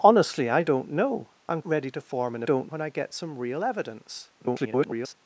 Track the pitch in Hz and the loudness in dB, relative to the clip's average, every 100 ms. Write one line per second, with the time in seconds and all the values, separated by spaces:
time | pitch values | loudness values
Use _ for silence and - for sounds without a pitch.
0 | 208 240 - - 120 135 160 131 - 147 | 10 8 4 0 2 2 4 0 0 -2
1 | 262 - 117 _ - 165 165 151 135 143 | 0 -2 -8 _ -6 -6 -2 -2 -2 -10
2 | - 127 123 117 117 131 131 156 156 147 | -8 -4 -4 -4 0 0 0 -8 -6 -6
3 | 139 - 170 139 120 139 233 214 147 107 | -8 -8 -10 -8 -6 -4 -4 -4 -8 -12
4 | - - - _ - 123 123 123 - 117 | -16 -18 -18 _ -4 -2 0 0 0 -2
5 | 127 - | -6 -10